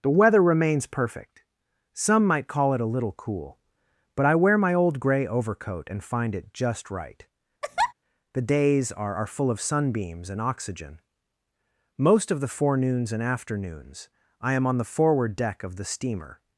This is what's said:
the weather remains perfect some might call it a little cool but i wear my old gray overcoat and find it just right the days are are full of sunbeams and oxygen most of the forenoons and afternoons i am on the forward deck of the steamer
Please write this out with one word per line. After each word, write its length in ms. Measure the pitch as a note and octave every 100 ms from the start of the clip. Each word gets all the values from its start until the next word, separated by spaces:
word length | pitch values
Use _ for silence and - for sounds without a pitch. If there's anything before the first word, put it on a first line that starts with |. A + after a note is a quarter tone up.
the 60 | C#3
weather 320 | E3 A3 G#3+
remains 460 | F3 D#3+ D#3+ D3 -
perfect 560 | - A#2 - G#2+ _ _ _ _ _ _
some 320 | - - A3
might 220 | G3+ D3+ B2+
call 260 | D3 C#3
it 80 | B2+
a 60 | A2+
little 240 | B2 A2+
cool 480 | - - G2 C#2 - _ _ _ _ _
but 100 | -
i 100 | C#3
wear 220 | E3 F#3+ G#3
my 180 | F#3+
old 240 | F3 F3 C#3
gray 300 | C3+ C3+ B2
overcoat 600 | A#2+ A2 G2+ - F2+ -
and 140 | G2+
find 320 | - A#2+ A#2 G2
it 180 | -
just 380 | - B2 A2+ -
right 340 | F#2+ C#2+ - - _ _ _ D5 - A#5+ _ _ _ _
the 80 | C3
days 500 | A#2 C#3+ C#3+ C#3+ B2
are 240 | - G#2 F#2+
are 120 | G#2+
full 220 | - C3+
of 120 | G#2+
sunbeams 680 | - D3 C#3+ A2 F2+ E2+ F2+
and 120 | G2
oxygen 580 | A#2 B2+ - F2 D2+ D#2 _ _ _ _ _ _ _ _ _ -
most 340 | C#3+ G#3+ -
of 120 | D#3
the 80 | C3+
forenoons 640 | - C#3+ C3+ C3 B2 A2+
and 100 | A2
afternoons 840 | A#2+ B2+ - G#2 F#2+ D#2 B1+ D#2+ - _ _ _
i 100 | A#2+
am 140 | C3 B2+
on 100 | B2+
the 140 | A2+
forward 480 | - D#3+ D3 A#2 G2+
deck 260 | A#2 G2
of 140 | F#2 F2+
the 80 | G2
steamer 560 | - B2+ G2+ D2 - _